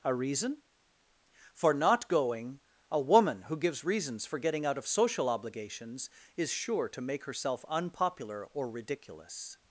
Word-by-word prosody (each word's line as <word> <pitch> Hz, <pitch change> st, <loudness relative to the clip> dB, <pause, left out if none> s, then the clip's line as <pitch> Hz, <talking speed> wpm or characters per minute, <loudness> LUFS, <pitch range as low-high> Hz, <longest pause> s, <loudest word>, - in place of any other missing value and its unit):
"A 130 Hz, -, +2 dB
reason?" 140 Hz, -, -1 dB, 0.9 s
"For 160 Hz, -3 st, +5 dB
not 235 Hz, +12 st, +5 dB
going. 125 Hz, -3 st, 0 dB, 0.3 s
A 155 Hz, -, +2 dB
woman 165 Hz, -, +6 dB
who 160 Hz, -, -4 dB
gives 155 Hz, -4 st, -1 dB
reasons 170 Hz, -, -1 dB
for 155 Hz, -, -4 dB
getting 155 Hz, -2 st, -1 dB
out 140 Hz, -1 st, +1 dB
of 140 Hz, -, -7 dB
social 230 Hz, -, +3 dB
obligations 115 Hz, +1 st, -6 dB, 0.3 s
is -, -, -1 dB
sure -, -, 0 dB
to -, -, -10 dB
make 135 Hz, +2 st, -4 dB
herself 125 Hz, -3 st, -3 dB
unpopular 165 Hz, -, -2 dB
or 135 Hz, -4 st, -5 dB
ridiculous. 120 Hz, +4 st, -9 dB
140 Hz, 150 wpm, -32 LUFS, 120-170 Hz, 0.9 s, woman